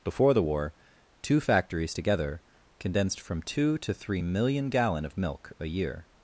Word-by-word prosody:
Before 135 Hz, +2 st, +5 dB
the 110 Hz, -, +5 dB
war 75 Hz, -2 st, -1 dB, 0.5 s
two 150 Hz, +2 st, +4 dB
factories 90 Hz, -, +2 dB
together 80 Hz, -6 st, -1 dB, 0.4 s
condensed 95 Hz, +1 st, 0 dB
from 80 Hz, -, -5 dB
two 150 Hz, -, +1 dB
to 105 Hz, -, -3 dB
three 95 Hz, -3 st, -4 dB
million 125 Hz, +11 st, +1 dB
gallon 115 Hz, -, +2 dB
of 75 Hz, -, -11 dB
milk 85 Hz, -7 st, -5 dB
a 80 Hz, -, -6 dB
year. 90 Hz, +3 st, -4 dB
95 Hz, 165 wpm, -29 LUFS, 80-125 Hz, 0.5 s, Before